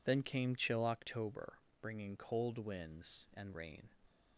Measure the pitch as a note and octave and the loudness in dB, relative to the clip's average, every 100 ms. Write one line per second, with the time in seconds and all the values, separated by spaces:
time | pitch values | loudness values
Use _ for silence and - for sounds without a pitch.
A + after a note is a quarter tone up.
0 | - C3+ C3+ C3 B2+ B2+ - A#2 A#2 A#2 | 6 4 4 2 4 4 2 4 4 2
1 | - A#2 G#2+ - - - _ _ A2 A2 | -2 -2 -2 -2 -10 -12 _ _ -6 -4
2 | G2+ G2+ - A2+ A#2+ A2+ G#2+ F#2 D#2+ D#2 | -6 -6 0 2 2 0 -4 -4 -4 -6
3 | - - - - G2+ E2+ E2 C#2+ - - | -6 -8 -10 -10 -8 -6 -8 -10 -16 -20
4 | - _ _ | -20 _ _